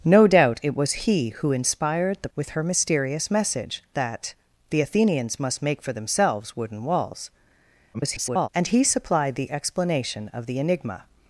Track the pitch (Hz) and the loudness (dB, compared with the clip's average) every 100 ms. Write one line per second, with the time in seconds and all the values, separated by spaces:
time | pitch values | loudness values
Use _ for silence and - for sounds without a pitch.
0 | 160 202 214 180 131 113 147 135 143 - | 8 8 10 8 6 2 -2 0 -2 0
1 | - 196 113 - 151 131 127 - 151 165 | 0 2 0 -2 -2 0 -2 -2 -2 0
2 | 185 196 - - 143 160 165 180 - 151 | -2 -4 -6 -6 -6 -4 -2 -2 0 0
3 | 135 151 - 208 208 127 107 - _ 143 | 0 -4 -2 0 0 -4 -8 -12 _ -4
4 | 120 117 - - _ _ _ 156 143 208 | -4 -6 -12 -16 _ _ _ -2 0 2
5 | 220 147 117 - 131 - 147 147 - 110 | 2 2 -2 -4 -6 -2 -4 -4 -6 -6
6 | 107 - 196 107 107 - 110 107 123 175 | -4 2 2 0 -6 -8 -8 -6 -2 -2
7 | 110 - - _ _ _ _ _ _ - | -2 -8 -16 _ _ _ _ _ _ -6
8 | 139 - - 127 143 175 175 240 269 262 | -6 -6 -2 -2 0 -2 2 2 2 -2
9 | - 165 139 131 131 147 - - 175 156 | 0 0 0 -2 -4 -4 -6 -4 -2 -2
10 | 120 107 104 120 117 127 156 180 113 92 | -2 -8 -10 -10 -6 -4 0 -2 -2 -10
11 | - _ | -14 _